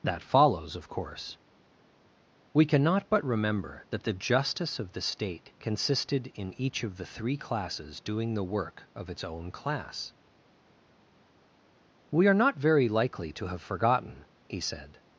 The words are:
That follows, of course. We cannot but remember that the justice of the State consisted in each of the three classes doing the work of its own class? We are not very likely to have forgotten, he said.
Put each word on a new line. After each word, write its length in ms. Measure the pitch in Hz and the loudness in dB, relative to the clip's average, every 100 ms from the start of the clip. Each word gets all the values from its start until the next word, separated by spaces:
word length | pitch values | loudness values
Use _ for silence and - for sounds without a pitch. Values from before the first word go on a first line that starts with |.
That 180 | - 87 | -2 -4
follows, 520 | - 131 147 87 80 | 2 6 6 4 -6
of 120 | 85 - | -12 -8
course. 500 | - 82 - - - _ _ _ _ _ _ _ _ _ _ _ | -8 -8 -10 -14 -16 _ _ _ _ _ _ _ _ _ _ _
We 120 | 147 | 4
cannot 420 | 156 143 147 196 - | 6 6 6 2 2
but 160 | 214 | 0
remember 640 | 135 113 107 107 76 - - | 2 2 2 0 -4 -12 -8
that 140 | 107 | -4
the 100 | - | -4
justice 680 | 95 - 123 143 - 165 - | -4 2 2 2 -4 -6 -6
of 140 | 95 | -8
the 80 | 92 | -6
State 520 | - - 101 82 - _ | -6 -4 -6 -6 -14 _
consisted 680 | 113 107 - 135 - 139 117 | -4 -2 0 -2 0 -4 -4
in 200 | - 95 - | -8 -8 -4
each 240 | 131 - | -4 -2
of 140 | 110 92 | -6 -8
the 80 | 85 | -12
three 320 | - 113 143 | -6 -4 -4
classes 600 | - 113 87 - 76 73 | -4 -4 -4 -8 -12 -10
doing 340 | - 107 113 | -4 -2 -2
the 100 | 107 | -2
work 420 | 92 104 - - - 113 | -2 -2 -4 -10 -18 -14
of 140 | 90 | -10
its 140 | 87 | -8
own 280 | 90 82 87 | -8 -8 -10
class? 640 | - 143 147 82 - - _ _ _ _ _ _ _ _ _ _ _ _ _ _ _ _ _ _ _ _ | -6 -4 -4 -6 -12 -14 _ _ _ _ _ _ _ _ _ _ _ _ _ _ _ _ _ _ _ _
We 180 | 151 196 | 4 6
are 60 | |
not 220 | 196 254 165 | 6 4 4
very 320 | 147 156 120 | 4 6 4
likely 440 | 107 123 - 82 | 2 0 -2 -8
to 140 | - 92 | -6 -6
have 140 | 90 | -6
forgotten, 640 | - 110 113 123 - - - _ _ | -6 2 4 4 0 -16 -20 _ _
he 120 | 95 | -6
said. 400 | - 78 71 73 _ | -6 -8 -12 -20 _